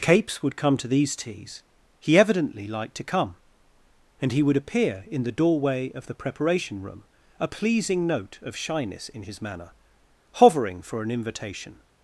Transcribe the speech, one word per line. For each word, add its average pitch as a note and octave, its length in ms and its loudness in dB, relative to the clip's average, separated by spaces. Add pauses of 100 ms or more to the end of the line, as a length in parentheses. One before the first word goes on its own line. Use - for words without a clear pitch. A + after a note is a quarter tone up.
Capes G3+ 400 4
would C#3+ 160 -2
come C#3+ 200 2
to - 100 -6
these C#3 280 2
teas; - 460 -14 (360)
he D#3 200 4
evidently F3+ 500 2
liked A2 280 -6
to - 100 -10
come, C3+ 340 -2 (840)
and C3 100 0
he C#3+ 120 2
would C#3 120 4
appear C#3 520 -2
in B2+ 160 -4
the A#2+ 80 -2
doorway C#3 600 0
of C3 140 -12
the - 80 -10
preparation D3 680 -4
room, F#2+ 220 -14 (360)
a D#3+ 80 -2
pleasing G3 600 0
note C3 360 -4
of A#2+ 160 -10
shyness B2 520 -6
in A2 140 -14
his G2+ 180 -12
manner, F#2 300 -10 (600)
hovering B2 480 6
for A2+ 200 -6
an A2 100 -2
invitation. A2+ 680 -6 (240)